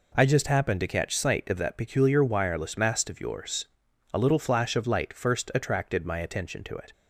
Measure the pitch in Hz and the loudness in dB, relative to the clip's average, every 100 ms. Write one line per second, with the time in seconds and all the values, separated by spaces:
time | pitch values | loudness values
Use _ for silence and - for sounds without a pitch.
0 | _ - 135 143 - 139 139 92 92 95 | _ 2 6 4 4 0 2 0 0 -2
1 | - - 143 113 - 92 - - 117 135 | -2 -2 0 0 -2 -2 -2 -4 -4 2
2 | 135 143 135 104 92 82 80 - 110 - | 4 4 2 2 0 -2 -6 -2 0 0
3 | - 85 58 53 - - - _ _ _ | -4 -6 -6 -6 -6 -8 -8 _ _ _
4 | _ 95 127 156 - 120 117 123 117 101 | _ 0 2 2 2 0 2 -2 0 0
5 | - - 123 120 - 127 - 98 - 92 | -2 -4 -2 -2 -2 -4 -2 -4 -2 -2
6 | 85 85 85 104 87 98 101 - - - | -2 -6 -4 -6 -6 -10 -10 -10 -12 -20